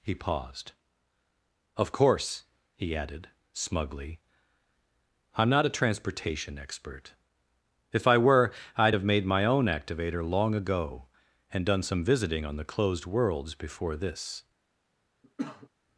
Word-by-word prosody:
He -, -, -4 dB
paused. -, -, -6 dB, 1.1 s
"Of -, -, 0 dB
course," -, -, +3 dB, 0.3 s
he 80 Hz, -, -5 dB
added, 75 Hz, -2 st, -8 dB, 0.2 s
smugly, 75 Hz, +3 st, -5 dB, 1.2 s
"I'm 110 Hz, +1 st, +4 dB
not 145 Hz, +3 st, +5 dB
a -, -, +3 dB
transportation 100 Hz, -, -2 dB
expert. 70 Hz, -1 st, -13 dB, 0.8 s
If -, -, 0 dB
I 120 Hz, -1 st, +9 dB
were, 125 Hz, -2 st, +7 dB, 0.3 s
I'd 110 Hz, -1 st, +6 dB
have 105 Hz, -3 st, +2 dB
made 105 Hz, -1 st, +3 dB
my 95 Hz, +1 st, +2 dB
own 130 Hz, +2 st, +4 dB
activator 85 Hz, -1 st, -3 dB
long 105 Hz, +5 st, +1 dB
ago, 85 Hz, -11 st, -3 dB, 0.4 s
and 95 Hz, -3 st, -3 dB
done 95 Hz, -1 st, +2 dB
some 90 Hz, -2 st, -2 dB
visiting 95 Hz, -, +1 dB
on 75 Hz, 0 st, -7 dB
the 75 Hz, -, -8 dB
closed 95 Hz, -6 st, -2 dB
worlds 90 Hz, -, -1 dB
before 80 Hz, +1 st, -7 dB
this. -, -, -7 dB
95 Hz, 125 wpm, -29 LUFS, 80-110 Hz, 1.2 s, I